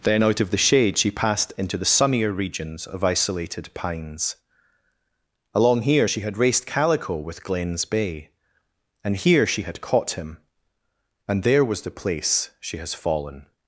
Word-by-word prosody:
Then 110 Hz, 0 st, +3 dB
out 110 Hz, 0 st, +2 dB
of 110 Hz, -5 st, 0 dB
the 100 Hz, -, -1 dB
shade 115 Hz, -1 st, +5 dB
she 105 Hz, -, +4 dB
passed 105 Hz, 0 st, 0 dB
into 95 Hz, +1 st, -4 dB
the 95 Hz, -, -6 dB
sunnier 125 Hz, -6 st, +4 dB
regions 85 Hz, -4 st, -6 dB
of 95 Hz, -, -10 dB
isolated 90 Hz, -1 st, -1 dB
pines. 80 Hz, -1 st, -5 dB, 1.2 s
Along 120 Hz, +2 st, +4 dB
here 145 Hz, +3 st, +4 dB
she 110 Hz, -, -1 dB
had 105 Hz, -1 st, -6 dB
raced 125 Hz, +1 st, +3 dB
Calico 155 Hz, -, 0 dB
with 80 Hz, +2 st, -10 dB
Glenn's 90 Hz, -2 st, -3 dB
bay; 90 Hz, -8 st, -4 dB, 0.7 s
and 100 Hz, -1 st, -2 dB
here 170 Hz, -, +5 dB
she -, -, -1 dB
had -, -, -10 dB
caught -, -, 0 dB
him, 80 Hz, +1 st, -9 dB, 0.9 s
and 100 Hz, -2 st, -1 dB
there 140 Hz, +5 st, +5 dB
was 105 Hz, -6 st, -3 dB
the -, -, -9 dB
place -, -, 0 dB
she -, -, -7 dB
has -, -, -6 dB
fallen. 75 Hz, -2 st, -5 dB
100 Hz, 160 wpm, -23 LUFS, 85-115 Hz, 1.2 s, shade